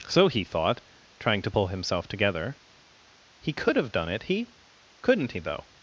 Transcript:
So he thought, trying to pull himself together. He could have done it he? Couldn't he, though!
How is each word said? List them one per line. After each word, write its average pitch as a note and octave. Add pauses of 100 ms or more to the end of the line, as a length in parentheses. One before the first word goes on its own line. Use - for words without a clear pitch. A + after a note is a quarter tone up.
So -
he A#2+
thought, F2 (380)
trying G#2+
to G#2+
pull G2
himself F#2
together. G2+ (840)
He D#3
could -
have C#3
done E2
it G2
he? G#3+ (500)
Couldn't F#3+
he, G2
though! D2+ (180)